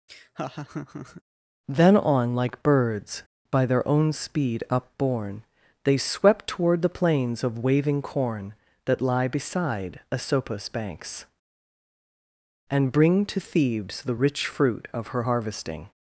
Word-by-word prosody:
Then 170 +9 +7
on 125 -9 +2
like 125 0 -2
birds, 120 -8 +1 0.3
by 130 -1 +3
their 125 -1 +1
own 155 +1 +3
speed 135 -6 -3
upborne, 125 -4 -3 0.4
They 140 0 +4
swept 205 - +3
toward 175 -2 +1
the 180 - +1
plains 135 -10 0
of 115 -2 -3
waving 140 +2 +2
corn 110 -9 -4 0.3
That 130 -1 0
lie 130 0 +1
beside 130 - -4
Asopus' 125 -5 -3
banks, 110 -5 -8 1.4
and 140 -2 +1
bring 170 +7 +5
To 195 -1 -4
Thebes 125 - -2
the 125 - -3
rich 140 +4 0
fruit 130 -8 -1
of 115 -3 -7
her 120 -2 -3
harvesting. 110 -8 -4
130 Hz, 120 wpm, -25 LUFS, 115-145 Hz, 1.4 s, Then